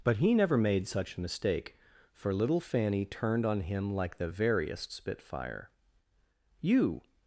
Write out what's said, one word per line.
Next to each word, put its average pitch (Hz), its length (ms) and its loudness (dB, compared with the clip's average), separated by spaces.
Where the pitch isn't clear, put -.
But 117 140 2
he 175 160 4
never 190 240 4
made 101 300 4
such - 300 -4
a 90 40 -6
mistake, - 560 -2
for 101 200 -4
little 123 280 2
Fanny 104 440 0
turned 113 400 -2
on 107 180 0
him 98 320 -2
like 92 220 -4
the 87 120 -4
veriest 95 640 -2
spitfire. 62 800 -10
'You 160 420 2